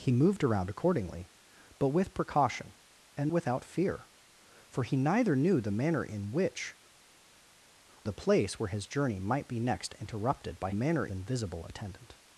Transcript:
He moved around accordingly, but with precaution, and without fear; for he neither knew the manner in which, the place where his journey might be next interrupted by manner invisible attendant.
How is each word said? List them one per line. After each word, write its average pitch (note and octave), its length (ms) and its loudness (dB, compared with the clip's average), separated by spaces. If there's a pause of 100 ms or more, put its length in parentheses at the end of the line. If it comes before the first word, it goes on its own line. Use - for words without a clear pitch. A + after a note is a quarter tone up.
He C3+ 100 2
moved D#3 320 4
around G2 280 2
accordingly, F#2+ 580 -2 (480)
but C#3 120 2
with F3 260 0
precaution, - 580 0 (420)
and C#3+ 160 0
without D3+ 340 0
fear; - 400 -2 (640)
for - 140 -2
he C3 120 0
neither E3 400 4
knew D3 260 4
the G#2 100 -2
manner B2+ 340 0
in G2+ 260 -6
which, - 440 -2 (1300)
the G#2+ 100 -4
place D3+ 480 0
where G#2+ 120 -4
his G2+ 180 -6
journey B2+ 320 -2
might A#2 280 -2
be A#2+ 120 -4
next A#2+ 400 -2
interrupted G#2+ 580 -4
by F#2 160 -4
manner B2+ 380 0
invisible F#2+ 540 -6
attendant. - 520 -12 (200)